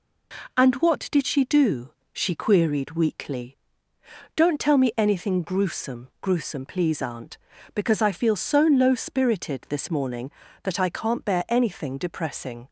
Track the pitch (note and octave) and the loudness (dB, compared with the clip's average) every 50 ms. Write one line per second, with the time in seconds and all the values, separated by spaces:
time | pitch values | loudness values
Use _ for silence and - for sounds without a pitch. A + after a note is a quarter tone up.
0 | _ _ _ _ _ _ - - - - _ B3 C4 C4 B3+ C4 - E4+ D4+ - | _ _ _ _ _ _ -18 -18 -18 -4 _ 4 4 4 4 4 2 2 2 0
1 | - - - C#4+ - - - C#4+ C4 _ - D4 C#4+ A3 D3 A#2+ A#2+ C3 _ _ | -4 0 0 0 0 2 0 0 2 _ 4 4 4 4 2 -2 -6 -12 _ _
2 | _ _ _ - - - E3 - - - G#3 F3 E3 D#3 D3 C#3+ C3+ - D#3+ E3 | _ _ _ -6 -4 -4 -4 -2 2 4 4 6 6 2 0 -2 -4 -4 0 0
3 | E3 D3+ - - - - C#3 B2 A#2+ B2 _ _ _ _ _ _ _ _ _ _ | 0 0 0 -6 -8 -6 -6 -6 -6 -8 _ _ _ _ _ _ _ _ _ _
4 | _ - - - - - _ - D#4+ F4+ D#4 D4 - C#4+ D4 C4+ C4 B3 - - | _ -20 -20 -20 -20 -10 _ 2 2 2 2 0 2 2 4 4 4 2 2 2
5 | G#3 G#3 G3+ F3 - G3+ F#3 F3+ E3 - F#3 F#3+ G3+ F3 - - - C#3+ B2 A#2+ | 2 2 0 0 0 0 0 0 -2 -2 0 0 0 -2 -2 -8 -10 -10 -10 -10
6 | B2 - _ _ - G3 F#3 E3 - - - C3 C3 - - F3+ F3 D#3+ D#3 - | -12 -18 _ _ -2 -2 -2 -2 -2 -6 -8 -8 -10 -6 -2 0 0 0 0 -2
7 | C#3+ A#2+ A#2 A#2 A#2 - - _ _ _ - - - - _ G#3+ G3+ - A3 - | -4 -6 -6 -10 -12 -14 -18 _ _ _ -20 -20 -20 -8 _ -4 0 0 0 2
8 | A3 G#3 F#3+ - B3 A3+ G#3+ - - - - C#4+ D#4 D#4+ C#4+ B3+ B3+ B3+ C4 - | 0 -2 0 0 0 0 0 0 -2 0 2 4 4 4 4 4 4 4 2 0
9 | - - _ C4 C4 B3 A3 F3+ - - C#3+ B2+ - _ D3 C#3 - - E3 C#3+ | -4 -6 _ 0 0 0 0 -2 -4 -6 -8 -8 -4 _ -6 -6 -4 -4 -4 -2
10 | C3+ B2+ B2 A#2+ B2 C#3+ _ - - - - _ _ - E3+ - F#3 F3+ - - | -2 -4 -4 -6 -8 -8 _ -16 -20 -20 -20 _ _ -6 -2 -2 -2 -2 -4 -4
11 | - A3 A#3+ - _ - F#3+ F3 - - A#3 B3 B3 G#3 - - E3 C3 C3 C#3 | -4 -4 -4 -2 _ -2 -2 -2 -2 0 0 0 0 0 -4 -6 -8 -8 -6 -6
12 | - F3 - - E3+ C#3+ - - - C3 A#2+ A#2+ A#2+ - | -6 -8 -6 -6 -6 -6 -6 -8 -10 -10 -10 -10 -14 -16